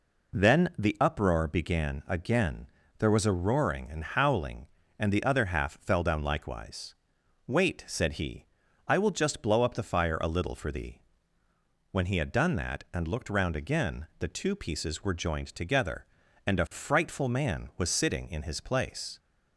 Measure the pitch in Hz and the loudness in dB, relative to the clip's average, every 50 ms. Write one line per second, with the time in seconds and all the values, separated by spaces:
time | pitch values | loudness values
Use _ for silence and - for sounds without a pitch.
0 | _ _ _ _ _ _ - 90 92 107 131 165 180 170 - - 101 104 - - | _ _ _ _ _ _ 0 6 6 8 8 8 4 2 0 0 0 0 4 4
1 | 139 160 - - 104 92 85 80 80 76 - 90 73 - 90 82 76 73 69 73 | 2 2 4 4 4 4 4 4 2 2 0 -2 0 0 0 0 0 -2 -4 -6
2 | - - 92 85 - - 117 120 107 78 62 57 58 - _ _ _ _ _ _ | -4 -4 -4 -4 -2 0 0 2 2 0 -2 -6 -12 -16 _ _ _ _ _ _
3 | 110 110 104 110 95 107 95 87 87 101 123 151 143 98 69 67 65 67 76 78 | 2 4 4 4 4 2 2 2 2 2 2 2 0 0 -2 -4 -8 -8 -8 -8
4 | 80 - - 127 139 147 135 95 73 65 58 60 - - _ _ _ _ _ - | -8 -4 0 2 2 2 2 0 -2 -6 -8 -12 -16 -18 _ _ _ _ _ -2
5 | 107 101 98 104 - 131 139 135 113 92 90 76 71 73 - - - - 98 87 | 0 2 2 2 2 2 2 2 2 2 0 0 0 -2 -4 -10 -2 0 2 2
6 | 85 85 80 76 73 73 76 76 - 65 62 57 53 - - - - - - _ | 2 2 0 0 0 0 -2 -2 -4 -8 -10 -10 -12 -14 -14 -14 -14 -16 -18 _
7 | _ _ _ _ _ _ _ _ _ - 120 170 190 165 - - - - - - | _ _ _ _ _ _ _ _ _ -2 0 2 2 2 -2 -6 -12 -10 -2 0
8 | 87 78 73 - 80 65 58 - _ _ _ _ _ _ _ _ _ - 135 175 | 0 0 0 -2 -6 -6 -6 -12 _ _ _ _ _ _ _ _ _ 0 2 2
9 | 208 214 170 - 156 147 - - - 104 104 117 120 120 - - 107 - - 90 | 2 0 2 0 -2 -2 -2 -2 2 2 4 4 4 2 0 -4 -4 0 0 2
10 | 85 82 80 - - 82 80 90 - - 60 - - 78 69 69 58 57 - _ | 2 2 0 0 -2 0 0 0 -2 -2 -6 -6 -6 -6 -6 -6 -8 -10 -14 _
11 | _ _ _ _ _ _ _ _ _ _ _ _ _ _ _ _ _ _ - 95 | _ _ _ _ _ _ _ _ _ _ _ _ _ _ _ _ _ _ -2 0
12 | 90 90 98 87 76 71 - 117 151 180 147 87 64 64 69 - - _ - 87 | 0 2 0 0 0 2 2 2 2 2 0 0 -2 -4 -6 -8 -10 _ -4 -2
13 | 82 80 92 127 - - 101 101 92 87 80 73 73 - 147 165 135 80 62 62 | -2 -2 -2 -4 -4 -2 0 2 2 2 0 -4 -4 -2 -2 0 0 -2 -4 -6
14 | 76 - _ _ 90 80 _ - - 190 202 202 - - 76 - - 80 78 - | -10 -12 _ _ -6 -6 _ -2 -2 -2 -2 -2 -4 -6 -4 -4 -4 -4 -6 -2
15 | - 101 90 87 - 87 78 73 69 - - - 87 87 139 139 110 80 58 - | -2 -4 -2 -2 -2 -2 -2 -2 -4 -8 -8 -8 -4 0 0 0 0 -2 -6 -8
16 | - _ _ _ _ _ _ _ _ 101 98 92 82 - - - - - 139 160 | -12 _ _ _ _ _ _ _ _ 0 2 2 0 0 -4 -14 -2 2 2 2
17 | 165 - - - 143 123 120 127 151 127 82 62 60 - _ - 90 - - - | 2 0 -4 -4 -2 -2 0 0 0 -2 -2 -4 -6 -10 _ -4 -2 0 0 0
18 | 160 160 101 65 62 60 80 76 71 80 71 - - - 127 131 95 - - - | 0 0 0 -4 -6 -6 -6 -6 -4 -4 -8 -8 -4 -2 -2 -2 -2 -4 -8 -12
19 | - - - - _ _ _ _ _ _ _ | -12 -12 -12 -16 _ _ _ _ _ _ _